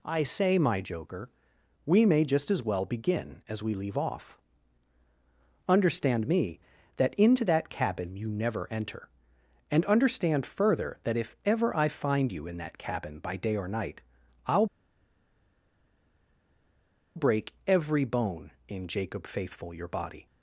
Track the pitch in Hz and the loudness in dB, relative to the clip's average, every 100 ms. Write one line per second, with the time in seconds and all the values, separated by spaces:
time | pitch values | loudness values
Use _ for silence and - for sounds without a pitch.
0 | - 160 139 - 190 185 139 95 92 85 | -2 0 0 2 2 4 2 0 -4 -10
1 | 80 92 120 _ _ _ _ _ - 190 | -10 -12 -12 _ _ _ _ _ 2 4
2 | 220 151 151 135 - 185 110 98 95 117 | 6 4 4 0 2 -2 0 -2 -2 -2
3 | 180 180 73 76 - 110 110 98 98 113 | -2 -2 -4 -16 -10 -6 -4 -4 -4 -4
4 | 156 - - - _ _ _ _ _ _ | -4 -6 -14 -20 _ _ _ _ _ _
5 | _ _ _ _ _ _ - 190 185 - | _ _ _ _ _ _ 4 4 4 2
6 | 135 117 110 180 98 - _ _ _ - | 0 0 0 0 0 -6 _ _ _ 0
7 | 127 - 220 254 202 160 - - 113 90 | 0 6 6 6 4 0 0 -2 -2 -2
8 | 87 95 110 104 117 107 90 110 107 - | -6 -6 -6 -2 -2 -2 -6 -6 -6 -10
9 | - _ _ _ _ _ _ 151 180 220 | -18 _ _ _ _ _ _ 0 4 2
10 | 254 - 165 147 - - 214 160 73 - | 2 0 0 0 -2 0 0 2 -2 -6
11 | 117 117 117 - - 226 233 160 151 - | -4 -2 -4 -4 -2 0 0 2 0 0
12 | 143 139 131 87 82 87 80 - - 92 | 0 2 0 -2 -8 -8 -10 -10 -8 -6
13 | 78 76 85 92 113 104 92 110 85 - | -8 -10 -8 -4 -2 -2 -2 -4 -6 -10
14 | _ _ _ _ - 160 220 _ _ _ | _ _ _ _ 0 2 2 _ _ _
15 | _ _ _ _ _ _ _ _ _ _ | _ _ _ _ _ _ _ _ _ _
16 | _ _ _ _ _ _ _ _ _ _ | _ _ _ _ _ _ _ _ _ _
17 | _ 170 139 110 - _ - 185 151 151 | _ 0 2 2 -2 _ 2 2 2 0
18 | 127 120 107 82 78 _ _ 98 90 101 | 2 0 0 -2 -12 _ _ -8 -4 -4
19 | 95 101 - - 92 - 87 85 85 92 | -4 -8 -8 -8 -8 -10 -12 -10 -8 -6
20 | 85 - - _ | -8 -12 -20 _